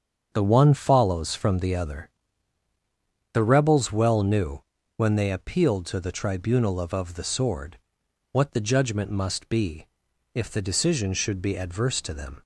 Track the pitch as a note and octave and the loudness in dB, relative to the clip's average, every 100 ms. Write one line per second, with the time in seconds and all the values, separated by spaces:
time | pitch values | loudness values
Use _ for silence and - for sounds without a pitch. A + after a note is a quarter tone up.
0 | _ _ _ A2 G2+ A#2 D3 C#3 - C3+ | _ _ _ -2 4 6 6 4 4 4
1 | G#2 E2+ D#2+ - A2 F#2 F#2 F2 E2 C#2+ | 4 0 -6 -2 0 0 0 -2 -4 -8
2 | - _ _ _ _ _ _ _ _ _ | -14 _ _ _ _ _ _ _ _ _
3 | _ _ _ A#2 G#2+ C#3 D3+ D3+ A#2 G#2+ | _ _ _ 0 4 4 6 2 2 0
4 | A2+ A2 G2+ G#2 D#2+ C#2 _ _ _ - | 2 4 2 0 -2 -8 _ _ _ -2
5 | A2 G#2+ G2+ F#2 - F3+ D#3+ G2 E2+ F#2+ | 0 2 0 -4 -4 0 2 0 -4 -6
6 | F2 - G#2+ F#2+ G2+ B2 A2 F2+ E2+ F#2+ | -6 -6 -6 -4 0 0 0 -2 -4 -4
7 | F2+ F2 F2 - C3 D#2+ C#2+ - _ _ | -6 -8 -8 -4 -2 -4 -10 -16 _ _
8 | _ _ _ B2+ C#3+ A#2+ G#2+ C3+ B2+ G#2 | _ _ _ -2 0 -2 0 0 0 -4
9 | G2 G2+ F#2+ - - A2+ F#2+ D#2 - _ | -4 -4 -4 -6 -4 -2 -2 -8 -18 _
10 | _ _ _ B2 A2 A2 G2 F#2+ E3 D#3 | _ _ _ -8 -4 -6 -4 -2 0 0
11 | F#2+ F#2 - F#2+ G2 F#2 F#2 F#2+ B2+ - | -2 -2 -4 -2 -4 -4 -6 -4 -4 -4
12 | - D2+ C#2 C2 | -8 -10 -12 -14